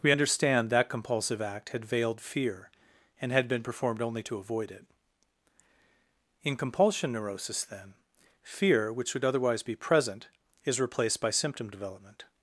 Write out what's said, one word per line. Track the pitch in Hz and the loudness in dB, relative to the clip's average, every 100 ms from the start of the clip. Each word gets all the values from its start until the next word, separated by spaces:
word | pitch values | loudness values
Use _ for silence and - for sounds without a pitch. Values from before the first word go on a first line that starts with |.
We | 147 | 6
understand | 143 147 - 143 127 113 | 4 4 4 4 4 4
that | 120 123 | 4 4
compulsive | 120 - 117 - 107 | -2 -2 -2 0 -2
act | 104 101 - | -4 -6 -8
had | 123 | -8
veiled | 110 120 117 113 | -2 0 0 -2
fear | - 143 127 92 - _ _ _ _ _ | -6 -2 -2 -4 -14 _ _ _ _ _
and | 123 | 2
had | 131 120 | 2 2
been | 123 | -2
performed | 113 117 123 110 | -4 -2 -2 0
only | 117 113 | -4 -4
to | - 107 | -6 -8
avoid | 98 113 107 | -4 -4 -4
it. | 95 - _ _ _ _ _ _ _ _ _ _ _ _ _ _ _ | -10 -20 _ _ _ _ _ _ _ _ _ _ _ _ _ _ _
In | 147 135 | -6 -2
compulsion | 131 - 202 202 151 | -4 4 4 4 -4
neurosis | 113 104 98 - - | -4 -6 -8 -8 -8
then, | - 101 98 - _ _ _ _ | -8 -12 -16 -20 _ _ _ _
fear, | - - 196 123 107 | -16 0 4 4 2
which | 120 120 | -4 -4
would | 135 | 0
otherwise | 131 135 123 113 | 0 2 2 0
be | - | -4
present, | 110 - 160 117 95 - _ _ _ | -8 4 4 4 -8 -18 _ _ _
is | - 123 | -4 0
replaced | 127 - 113 - | 0 0 0 0
by | 113 | 0
symptom | - 151 - 110 | 0 -2 -4 -10
development. | 98 98 98 98 104 - _ | -8 -10 -12 -20 -20 -20 _